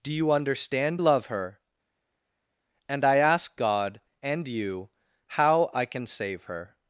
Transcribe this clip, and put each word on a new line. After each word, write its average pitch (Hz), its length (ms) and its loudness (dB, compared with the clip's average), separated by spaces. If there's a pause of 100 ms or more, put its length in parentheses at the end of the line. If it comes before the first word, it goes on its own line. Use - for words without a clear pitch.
Do 147 80 -6
you 156 200 0
understand 147 720 0
love 156 300 2
her; 98 340 -8 (1300)
and 139 160 -2
I 139 120 4
ask 156 400 2
God 104 440 0 (220)
and 147 240 -6
you 101 440 -6 (380)
how 156 460 4
I 123 120 0
can 123 200 -8
save 98 380 -6
her?" 87 320 -12 (140)